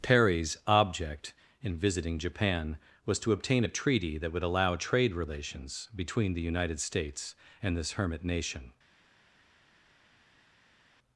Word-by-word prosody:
Perry's 95 -11 +5
object 90 -8 +3 0.3
in 85 - -4
visiting 85 -2 0
Japan 85 -2 -1 0.3
was - - +1
to 115 - +1
obtain 120 +5 +3
a 105 - +3
treaty 95 - +1
that 85 0 -4
would 90 +1 -3
allow 90 0 +3
trade 125 +3 +3
relations 75 - -7
between 95 +1 -1
the 85 0 -4
United 85 -3 -1
States 75 -1 -3 0.3
and 85 - 0
this 80 -2 -3
hermit 85 -5 -3
nation. 85 -8 -3
85 Hz, 125 wpm, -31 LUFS, 80-100 Hz, 0.3 s, Perry's